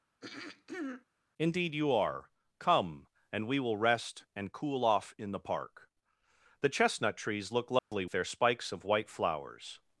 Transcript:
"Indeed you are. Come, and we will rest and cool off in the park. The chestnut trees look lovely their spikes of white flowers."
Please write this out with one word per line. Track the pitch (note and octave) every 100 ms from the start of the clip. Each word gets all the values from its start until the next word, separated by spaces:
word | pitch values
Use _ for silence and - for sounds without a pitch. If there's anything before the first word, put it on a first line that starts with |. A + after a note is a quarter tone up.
| _ _ - - D#4+ - - F4+ C#4 B3+ _ _ _ -
"Indeed | E3 E3+ F3
you | D3+ D3+
are. | A#2 E2+ C#2 - _ _ _
Come, | - D#3+ F#2 C#2+ - _ _
and | G#2 A2
we | C#3
will | B2 G#2
rest | A2+ A#2 - - -
and | G2+ G2
cool | - D3+ C3+ A#2
off | G2+ - -
in | G#2
the | G2
park. | - E2+ B1+ - - _ _ _ _ _ _ _
The | C#3+
chestnut | - A3+ - A2 -
trees | - G#2 F#2+
look | A#2+ A#2
lovely | B2 _ G#2 F2+
their | F#2+ F2+
spikes | - A#2+ B2 -
of | F#2 F#2
white | G#2+ G#2+
flowers." | - F#2+ D2+ C2 A#1 - - _ _